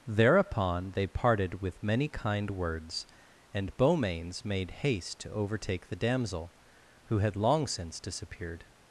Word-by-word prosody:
Thereupon 105 - +5
they 95 +1 0
parted 100 -3 +2
with 95 0 -6
many 110 +7 +2
kind 105 -7 -2
words, 85 -3 -4 0.5
and 100 -2 -4
Beaumains 95 - +2
made 95 -4 -3
haste 105 -2 -2
to - - -10
overtake 105 -3 -3
the - - -5
damsel, 105 -6 -1 0.5
who 110 - +1
had 105 +1 +1
long 140 +8 +4
since 85 -5 -4
disappeared. 85 -1 -9
100 Hz, 135 wpm, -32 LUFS, 90-115 Hz, 0.5 s, Thereupon